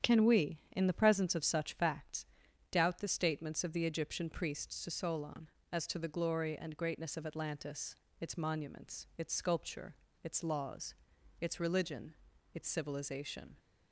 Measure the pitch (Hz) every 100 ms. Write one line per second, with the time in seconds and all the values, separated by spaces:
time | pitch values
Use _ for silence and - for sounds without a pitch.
0 | - 233 220 233 151 156 _ - 185 -
1 | 214 190 185 165 - 156 - - 165 135
2 | - - - - - _ _ 180 170 -
3 | 202 - 170 147 156 156 170 165 165 160
4 | 156 - 165 - 160 147 - - - -
5 | 175 160 147 - 156 _ _ 170 - 170
6 | 160 170 165 160 160 156 160 156 165 -
7 | 160 - 156 156 156 147 151 139 - -
8 | _ _ 165 - 156 156 147 - 143 -
9 | - - 165 - - 170 - - - -
10 | _ _ 165 - 165 147 139 - - -
11 | - _ - - 170 - 170 185 180 131
12 | - - - _ _ 160 - - 147 143
13 | 139 135 143 - - 147 _ _ _